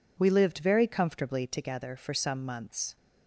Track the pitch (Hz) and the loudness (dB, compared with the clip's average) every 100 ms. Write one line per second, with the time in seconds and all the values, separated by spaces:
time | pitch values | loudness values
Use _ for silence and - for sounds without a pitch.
0 | _ - 190 196 190 - 170 208 233 - | _ 2 4 6 4 2 2 4 4 2
1 | 170 - 131 131 127 - 139 127 127 127 | -2 -2 -4 -4 -4 -6 -6 -8 -8 -10
2 | - 139 147 131 131 120 113 - - - | -6 -4 -2 -4 -6 -8 -10 -10 -10 -12
3 | _ _ | _ _